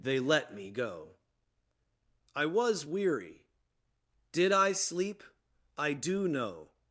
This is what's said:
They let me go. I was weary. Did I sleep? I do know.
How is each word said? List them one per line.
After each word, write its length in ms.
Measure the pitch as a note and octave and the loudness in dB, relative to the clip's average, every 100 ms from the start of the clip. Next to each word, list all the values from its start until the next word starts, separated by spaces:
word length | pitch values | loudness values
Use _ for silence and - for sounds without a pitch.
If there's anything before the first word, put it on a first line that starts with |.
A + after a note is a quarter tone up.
They 180 | A#2+ C3+ | 0 0
let 320 | C3 D#3 - | 4 2 2
me 200 | G#3 G3 | -12 -10
go. 380 | A#2 A#2 E2+ D#2 - _ _ _ _ _ _ _ _ _ _ _ | -4 -4 -6 -14 -20 _ _ _ _ _ _ _ _ _ _ _
I 120 | C#3 D3+ | -2 0
was 400 | G3 A#3+ G3 | 2 2 0
weary. 640 | D3 F#3 G3 C3 E2+ - _ _ _ _ _ _ _ _ _ | -2 0 0 0 -4 -18 _ _ _ _ _ _ _ _ _
Did 220 | E3 F#3 | 0 4
I 180 | G3 G3 | 6 4
sleep? 520 | F#3+ - E3+ G3 G3 - _ _ _ _ - | 2 -2 -2 -4 -4 -18 _ _ _ _ -4
I 180 | D3 | -2
do 360 | C#3+ D#3 G3 F#3+ | -2 -2 0 0
know. 400 | C#3 A2 E2+ D2+ _ _ | -2 -4 -8 -16 _ _